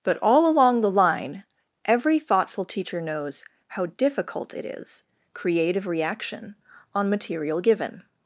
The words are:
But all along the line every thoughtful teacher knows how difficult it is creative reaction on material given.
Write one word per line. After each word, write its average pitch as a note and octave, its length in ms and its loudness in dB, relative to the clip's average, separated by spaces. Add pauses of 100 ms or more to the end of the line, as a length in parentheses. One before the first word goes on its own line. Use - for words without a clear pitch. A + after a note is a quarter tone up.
But F#3 180 0
all C#4+ 280 4
along B3+ 320 4
the G#3 100 2
line F3+ 520 0 (420)
every D4 340 2
thoughtful F#3+ 460 0
teacher F3+ 360 -6
knows D3+ 420 -6 (260)
how F#3 180 -4
difficult - 680 -2
it - 120 -8
is - 400 -10 (300)
creative F3+ 540 0
reaction E3+ 680 -6 (400)
on G3 140 2
material E3 520 -2
given. F#3 420 0 (220)